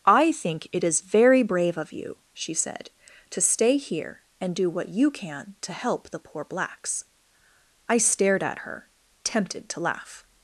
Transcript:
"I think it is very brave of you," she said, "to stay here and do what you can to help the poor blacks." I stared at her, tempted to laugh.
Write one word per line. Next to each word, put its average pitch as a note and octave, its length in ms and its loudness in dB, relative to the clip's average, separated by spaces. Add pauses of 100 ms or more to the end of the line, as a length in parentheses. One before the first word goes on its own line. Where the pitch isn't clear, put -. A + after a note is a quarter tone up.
"I C4+ 260 6
think D#3+ 400 -6
it F3+ 120 -2
is E3+ 180 0
very B3+ 420 6
brave F3 340 0
of D#3 140 -8
you," - 260 -12 (160)
she - 200 -10
said, - 360 -4 (400)
"to F#3 120 -4
stay B3 360 4
here - 460 -6 (160)
and F3+ 160 -4
do F#3 140 2
what E3+ 180 -4
you B3 220 2
can F#3 520 -10
to - 120 -10
help F#3+ 360 -4
the D#3+ 100 -10
poor - 240 -12
blacks." - 600 -8 (840)
I A#3 100 2
stared G3 440 2
at - 180 -4
her, - 300 -14 (340)
tempted - 460 -4
to - 100 -10
laugh. - 460 -6 (180)